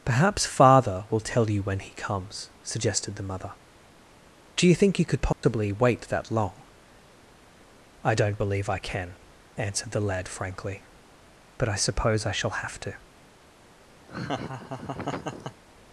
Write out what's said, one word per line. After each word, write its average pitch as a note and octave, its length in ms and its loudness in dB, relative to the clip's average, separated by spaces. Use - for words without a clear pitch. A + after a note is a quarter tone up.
"Perhaps D#3 420 2
father B2 640 6
will A2 100 0
tell A2 300 0
you G#2 120 0
when G2 180 -2
he - 140 -14
comes," - 560 -8
suggested G#2+ 540 -4
the G#2 60 -8
mother. F#2+ 300 -8
"Do - 120 6
you F3+ 60 10
think G3 280 6
you E3+ 60 4
could - 180 0
possibly G#2+ 500 0
wait A#2 300 2
that - 280 -4
long?" A2 320 -2
"I A#2 100 2
don't G#2 240 2
believe G2 320 -2
I F#2+ 120 -2
can," F2+ 340 -6
answered G#2+ 360 -6
the A2 100 0
lad, F#2+ 260 -4
frankly; F#2+ 560 -10
"but A#2+ 100 0
I G2 80 -2
suppose G#2+ 500 0
I G2+ 60 -2
shall - 300 -4
have - 180 -10
to." - 180 -10